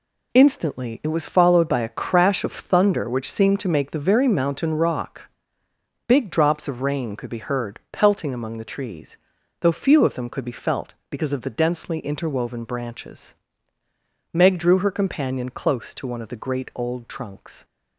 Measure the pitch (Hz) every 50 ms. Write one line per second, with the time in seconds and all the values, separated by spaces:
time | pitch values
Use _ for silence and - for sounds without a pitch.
0 | _ _ _ _ _ _ _ 254 269 285 - - - 147 - - 127 117 113 -
1 | - 156 156 165 - - - 185 175 175 180 175 165 151 143 120 117 113 _ -
2 | - - - 175 175 196 196 - - 120 - - - _ - 175 190 208 165 127
3 | 104 117 123 131 - - - - 196 196 196 196 - 185 160 147 139 - - 151
4 | 143 175 208 240 277 262 208 143 131 143 143 - - 160 160 156 165 170 160 127
5 | - - _ - - _ _ _ _ _ _ _ _ _ _ _ _ _ _ _
6 | _ - 247 285 240 180 - - 151 147 151 - - - 123 120 131 139 139 139
7 | 127 113 101 - - 110 120 113 - - 139 135 120 101 110 - _ _ - -
8 | 208 208 202 - - 143 127 120 113 110 113 113 110 - - - 135 117 90 78
9 | 71 - - _ _ _ _ _ _ _ _ _ - 170 160 - - 262 294 311
10 | 220 143 - - 120 120 - 139 117 120 120 - - 165 143 104 - - _ _
11 | _ _ - 131 165 135 143 131 - 131 113 - 160 165 170 - - - 165 160
12 | - 139 151 - 170 156 139 127 120 117 120 117 117 - 123 120 120 120 117 -
13 | - - 107 - - - - _ _ _ _ _ _ _ _ _ _ _ _ _
14 | _ _ _ _ _ _ - 165 175 190 185 170 165 175 185 190 185 202 196 -
15 | 190 185 - - 139 131 131 131 123 127 _ - - 170 139 117 - - - -
16 | - 127 120 117 113 104 123 110 - 131 131 131 131 - _ - 120 120 123 123
17 | 117 - - - 123 104 95 92 _ - - - - _ _ _ _ _ _